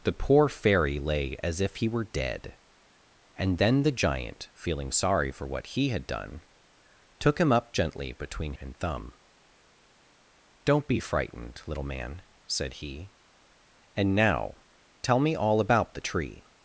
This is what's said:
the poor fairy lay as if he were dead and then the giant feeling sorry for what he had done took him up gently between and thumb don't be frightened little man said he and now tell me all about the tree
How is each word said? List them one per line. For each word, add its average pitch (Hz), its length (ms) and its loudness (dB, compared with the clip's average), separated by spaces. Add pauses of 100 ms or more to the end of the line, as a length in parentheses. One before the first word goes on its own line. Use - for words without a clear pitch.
the 98 80 2
poor 143 380 4
fairy 78 500 2
lay 73 440 -2
as 85 180 -2
if 98 140 -2
he 113 120 -2
were 113 160 -2
dead 65 540 -6 (800)
and 92 240 0
then 127 240 4
the 151 80 4
giant 69 640 -2
feeling 69 380 -4
sorry 87 400 2
for 71 140 -10
what 67 220 -6
he 135 220 -2
had 85 180 -4
done 55 340 -8 (800)
took 147 200 2
him 160 120 4
up 117 200 2
gently 71 400 -2
between 73 480 -8
and 65 160 -12
thumb 64 380 -6 (1500)
don't 147 220 4
be 120 120 2
frightened - 640 -4
little 71 180 -6
man 67 400 -8 (220)
said 67 300 -6
he 76 380 -12 (840)
and 98 200 2
now 82 420 2 (440)
tell 127 180 4
me 151 140 2
all 110 280 2
about 113 320 2
the - 80 -10
tree - 420 -4 (220)